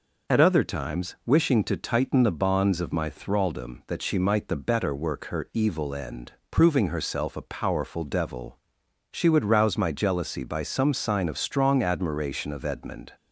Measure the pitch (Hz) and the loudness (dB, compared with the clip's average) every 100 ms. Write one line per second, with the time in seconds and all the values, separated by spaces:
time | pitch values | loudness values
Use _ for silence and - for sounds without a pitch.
0 | _ _ _ 127 170 180 - 80 69 78 | _ _ _ 4 6 4 2 -2 -2 -4
1 | 90 - - 156 - 117 - 95 - 120 | -4 -8 2 2 4 2 2 -4 0 0
2 | 135 131 117 78 95 95 98 87 80 80 | 2 4 4 2 2 4 2 2 -2 -2
3 | 78 - - 101 95 69 62 60 - 85 | -4 -6 -2 0 0 -2 -8 -12 -8 -6
4 | - 95 92 107 - 73 67 117 90 71 | -2 0 2 0 0 -4 0 0 0 -2
5 | 80 73 - 85 73 113 110 80 73 69 | -4 -4 -4 -6 -4 0 0 0 -4 -4
6 | 62 60 60 _ _ - 165 143 92 82 | -6 -10 -12 _ _ 4 4 4 0 0
7 | - - 76 - - - 104 85 71 85 | -4 -4 -4 -6 -12 -4 -2 -2 -2 -6
8 | 76 90 80 64 58 - _ _ _ _ | -4 -2 -2 -6 -10 -14 _ _ _ _
9 | _ - 170 156 104 107 110 101 87 73 | _ 0 2 4 4 4 4 2 -2 0
10 | 101 90 82 - 64 78 78 - 139 135 | 0 0 -4 -6 -6 -6 -4 0 0 0
11 | - 104 85 - - 139 135 139 92 87 | -2 0 0 -2 -4 0 2 2 2 0
12 | 87 76 71 67 - 73 76 65 64 57 | -2 -2 -4 -4 -6 -6 -4 -6 -8 -12
13 | 58 - _ | -14 -20 _